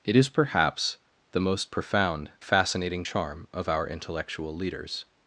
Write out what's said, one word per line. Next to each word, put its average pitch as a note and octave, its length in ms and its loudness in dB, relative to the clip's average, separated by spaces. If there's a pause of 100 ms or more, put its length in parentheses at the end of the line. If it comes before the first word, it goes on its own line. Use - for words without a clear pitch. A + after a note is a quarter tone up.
It G#2 120 0
is C3 140 8
perhaps - 680 2 (340)
the F2+ 80 0
most F#2+ 300 0
profound E2+ 640 0 (100)
fascinating F2+ 640 0
charm D#2+ 520 -4
of F2 140 -4
our D#2+ 200 0
intellectual D#2+ 680 -6
leaders. F2 500 -8 (200)